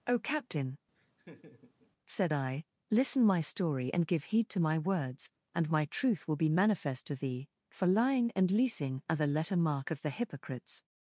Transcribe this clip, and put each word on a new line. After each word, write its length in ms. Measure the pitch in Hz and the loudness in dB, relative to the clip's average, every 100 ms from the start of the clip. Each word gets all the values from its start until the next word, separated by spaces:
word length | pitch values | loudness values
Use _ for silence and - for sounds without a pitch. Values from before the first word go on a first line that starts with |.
| - | 0
"O 100 | 247 | -2
captain," 600 | - 294 - 151 131 139 _ _ _ _ - 147 - - - _ _ _ - | 0 -6 -2 -4 -4 -6 _ _ _ _ -20 -20 -20 -20 -20 _ _ _ -10
said 280 | - 175 | -2 0
I, 320 | 147 131 135 - _ _ | 0 -2 -4 -10 _ _
"listen 340 | 214 269 269 | 0 2 4
my 160 | 220 180 | 4 4
story 520 | 156 - 175 135 127 | 0 -2 0 0 0
and 140 | - 165 | 0 2
give 180 | 170 | 0
heed 240 | - 220 220 | 0 0 0
to 100 | 190 | 0
my 180 | 160 160 | 2 2
words, 520 | 160 185 131 127 - _ _ | 0 0 -2 -6 -10 _ _
and 160 | 175 156 | -4 0
my 160 | 160 | 0
truth 420 | 151 - 262 196 - | 0 0 0 0 -2
will 100 | 151 | 0
be 120 | 156 | 2
manifest 580 | 160 208 208 139 127 - | 4 2 2 -2 -4 -6
to 80 | |
thee; 340 | 139 135 127 135 _ _ | -4 -4 -4 -8 _ _
for 180 | - 180 | -2 2
lying 440 | 196 254 269 233 | 2 2 2 0
and 160 | - 185 | 2 2
leasing 520 | 202 254 - 135 131 - | 2 0 0 -4 -4 -4
are 80 | 156 | 0
the 100 | 147 | 2
letter 300 | 147 160 180 | 0 0 0
mark 340 | 165 143 139 | 2 0 -4
of 100 | 151 | -4
the 100 | 151 | -4
hypocrites." 720 | 139 233 143 - 123 - - _ _ | -4 -6 -6 -8 -10 -8 -16 _ _